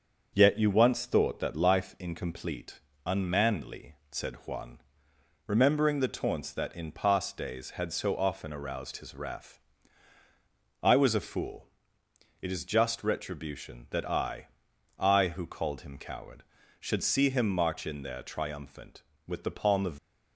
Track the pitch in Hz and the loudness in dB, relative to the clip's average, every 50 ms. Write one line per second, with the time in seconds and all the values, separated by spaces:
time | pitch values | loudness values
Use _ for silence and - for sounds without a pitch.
0 | _ _ _ _ _ _ _ 98 101 101 - 110 107 104 95 107 117 127 123 - | _ _ _ _ _ _ _ 8 8 8 8 4 2 4 6 6 6 6 4 0
1 | - - - 104 80 67 - - 80 67 62 76 87 90 95 95 90 - - _ | -4 2 2 4 4 2 0 -2 -4 -4 0 2 4 4 4 4 0 -4 -14 _
2 | 90 87 85 - 90 87 85 - - 90 73 60 57 - - - _ _ _ _ | -8 -8 -6 -4 -6 -6 -6 -6 -6 -6 -6 -6 -10 -16 -20 -20 _ _ _ _
3 | _ 87 95 98 95 90 90 98 110 117 107 80 64 57 57 52 58 64 73 _ | _ -2 -2 0 0 2 2 4 4 2 2 -2 -6 -8 -12 -14 -14 -18 -20 _
4 | _ _ - - - 67 60 - - 73 67 58 57 60 60 - _ _ _ _ | _ _ -10 -6 -6 -6 -8 -8 -8 -6 -6 -6 -6 -10 -16 -20 _ _ _ _
5 | _ _ _ _ _ _ _ _ _ - 101 113 127 143 151 147 151 151 147 143 | _ _ _ _ _ _ _ _ _ 0 4 4 4 4 4 2 2 2 2 2
6 | 131 123 - - - 117 87 76 76 - - - 76 71 - 85 82 78 - - | 0 -2 -2 -2 -2 -2 -2 -2 -4 -6 -6 -6 -6 -4 -6 -8 -8 -8 -8 -2
7 | - 101 101 95 - - - - 73 67 64 65 65 - - - 90 85 - - | 2 2 2 2 0 -4 -8 -8 -8 -6 -6 -10 -12 -12 -6 -6 -6 -6 -6 -4
8 | - 104 95 - 95 95 92 - - 78 76 73 71 67 67 67 65 - - - | -2 -2 0 0 0 -2 -2 -2 -8 -8 -8 -6 -6 -6 -6 -6 -8 -10 -12 -12
9 | - - - 67 71 67 60 53 - - - _ _ _ _ _ _ _ _ _ | -12 -12 -10 -8 -8 -8 -8 -10 -12 -18 -20 _ _ _ _ _ _ _ _ _
10 | _ _ - - _ _ _ _ _ _ _ _ _ _ _ _ - 98 120 139 | _ _ -20 -20 _ _ _ _ _ _ _ _ _ _ _ _ 4 6 6 6
11 | 139 120 107 104 - - - 95 78 57 53 53 - _ _ _ _ _ _ _ | 6 4 2 0 -2 -2 -4 -4 -4 -4 -6 -12 -16 _ _ _ _ _ _ _
12 | _ _ _ _ _ _ _ _ - 92 95 85 78 - - 110 117 117 - - | _ _ _ _ _ _ _ _ -6 -6 -4 -6 -4 2 2 2 4 2 0 -2
13 | - 107 104 - - - 90 73 78 76 71 - - - 62 60 60 - - 85 | -2 -2 -2 -2 -4 -10 -8 -8 -6 -8 -8 -8 -12 -14 -14 -16 -12 -4 -4 -4
14 | - - 85 78 65 60 58 58 - _ _ _ _ _ _ _ _ _ _ - | -2 0 -2 0 0 -2 -6 -10 -14 _ _ _ _ _ _ _ _ _ _ 0
15 | 95 98 98 98 98 87 78 92 87 80 - - 82 76 73 71 - 76 69 69 | 4 4 6 6 4 2 0 -6 -8 -8 -4 -4 -4 -4 -4 -6 -8 -12 -12 -12
16 | - - 67 57 52 50 62 67 - _ _ _ _ _ _ _ - - 113 98 | -10 -10 -10 -10 -10 -14 -16 -20 -20 _ _ _ _ _ _ _ -4 -2 -2 0
17 | - - - 139 139 135 127 135 113 104 95 90 85 82 78 - - 82 73 71 | 0 0 2 4 2 4 4 2 2 2 2 2 2 2 0 -2 -6 -6 -6 -6
18 | 67 67 64 64 - - - - 78 73 73 73 71 64 - 60 55 50 - - | -6 -8 -8 -8 -10 -8 -6 -4 -4 -4 -4 -8 -10 -12 -14 -16 -18 -16 -20 -20
19 | _ _ _ _ _ - 87 85 - 113 - - - 104 101 98 98 90 73 71 | _ _ _ _ _ -6 -6 -4 -4 -6 -6 0 2 4 4 4 2 -2 -4 -6
20 | _ _ _ _ _ _ _ | _ _ _ _ _ _ _